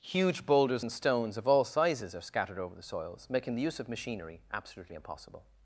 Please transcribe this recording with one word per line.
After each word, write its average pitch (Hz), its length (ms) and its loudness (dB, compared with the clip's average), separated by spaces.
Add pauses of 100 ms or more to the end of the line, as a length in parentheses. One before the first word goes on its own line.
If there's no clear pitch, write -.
Huge 185 440 2
boulders 135 360 6
and 113 120 -4
stones 117 460 0
of 110 100 -2
all 139 160 8
sizes 127 500 0
are 87 80 -10
scattered 95 380 -2
over 90 160 -6
the 87 80 -18
soils, 87 480 -8
making 127 240 -2
the 123 80 -2
use 156 160 -4
of 127 80 -8
machinery 101 540 -8 (100)
absolutely 95 440 -10
impossible. - 520 -14 (200)